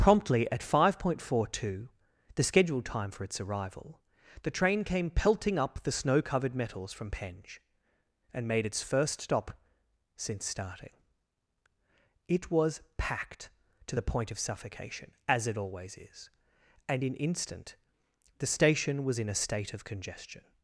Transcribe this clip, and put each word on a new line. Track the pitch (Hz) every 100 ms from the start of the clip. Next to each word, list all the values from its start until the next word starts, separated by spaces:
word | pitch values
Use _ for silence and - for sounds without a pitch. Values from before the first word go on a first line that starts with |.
Promptly | - 208 - 120 117
at | 120
five | - 147 180 185
point | 180 156
four | - 120
two, | 107 - 107 95 120 _ _ _ _
the | -
scheduled | 135 185 175 131
time | - 117 101
for | -
its | 98 -
arrival, | 98 101 95 - 98 - _ _ - -
the | 160
train | - 185 208
came | 196 180 175
pelting | - 208 220 214 180
up | 135 -
the | -
snow | - 139 135
covered | - 135 131
metals | 127 113 98 95
from | - 107
Penge, | - 95 90 - - _ _ _ _ _ _ _
and | 127 113
made | 113
its | 107 -
first | - 135 151 -
stop | - 127 - - _ _ _ _ _
since | - - 101
starting. | - - 95 87 - _ _ _ _ _ _ _ _ _ _ _ _ _ -
It | 180 -
was | 165 160 156 - -
packed | - 127 - - - _ _ _ -
to |
the | - -
point | 123 110
of | 107
suffocation, | - 104 107 - 113 - - _ -
as | 127 113
it | 107
always | 98 92 92 -
is, | - - - _ _ _ _ _ -
and | 131
in | 131
instant | - 156 175 - 87 - - _ _ _ _ _ _
the | 135
station | - 156 151 - 139
was | 135 120
in | 107
a | 95
state | - 107 101
of | 104
congestion. | - 98 92 - - - _ _